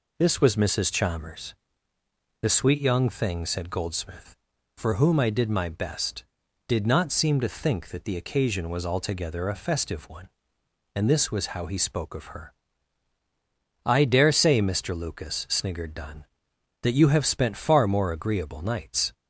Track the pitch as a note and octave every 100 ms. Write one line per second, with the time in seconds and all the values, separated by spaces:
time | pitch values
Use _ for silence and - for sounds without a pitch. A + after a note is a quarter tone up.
0 | _ _ E3 - C3+ G#2 G#2 - F#2 -
1 | F#2+ E2+ D2+ - - - _ _ _ _
2 | _ _ _ _ A2 - C3+ D3 C3+ B2+
3 | B2+ - G2+ F2 E2 - F2 F#2 E2+ -
4 | - - - _ _ _ _ - A#2 G2+
5 | D#3+ D#3 A#2 A2 A2 G#2 E2+ D#2+ F2 -
6 | - - _ _ _ _ - A#2 G#2 C#3+
7 | E3 - D#3 C#3+ A2+ - D#3+ G2 - F2+
8 | - F2 - C#3 C3 F#2+ E2 F2 E2+ F#2
9 | - F#2 E2+ E2+ F#2 G2 - D3+ - D#2+
10 | - E2+ F#2 _ _ _ _ _ _ G2+
11 | G#2+ D3+ - G#2+ - F2+ E2+ F#2+ - F2
12 | D#2+ E2+ - - E2 _ _ _ _ _
13 | _ _ _ _ _ _ _ _ - B2+
14 | C#3 B2+ D3+ D3 E3+ B2+ G2 F#2 - E2+
15 | E2 - D2+ - - - G2+ E2+ E2 D#2
16 | D2 D2+ - _ _ _ _ _ B2 B2+
17 | D#3 D3+ C3+ - A#2+ G2+ - D#3 G#2+ G2+
18 | F#2+ D#2+ A2 G#2 D2+ D#2 F2 A2+ - -
19 | - _